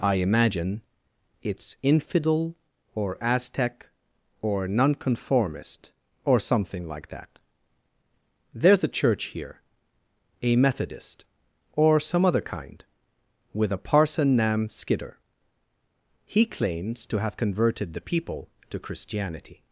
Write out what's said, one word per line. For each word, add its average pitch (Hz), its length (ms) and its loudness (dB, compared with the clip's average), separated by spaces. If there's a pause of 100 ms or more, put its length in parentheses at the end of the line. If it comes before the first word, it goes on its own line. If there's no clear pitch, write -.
I 101 140 2
imagine 98 640 0 (600)
it's - 400 -6
infidel 160 720 0 (400)
or 98 260 -4
Aztec 123 720 -2 (520)
or 98 260 -2
Nonconformist 117 1200 -2 (320)
or 127 140 4
something 98 500 -2
like 76 200 -10
that. - 320 -16 (1120)
There's 175 300 6
a 147 40 0
church - 380 2
here 73 360 -10 (760)
a 120 160 2
Methodist - 680 -2 (460)
or 156 280 4
some 175 240 2
other 147 180 2
kind - 420 -12 (680)
with 107 200 -2
a 95 60 -2
parson 147 580 2
nam 110 340 0
Skidder. - 480 -4 (1120)
He 226 180 4
claims 101 640 -4
to 110 100 -2
have 107 180 -4
converted 104 580 -2
the 87 60 -6
people 85 500 -4 (200)
to 101 80 -6
Christianity. - 920 -8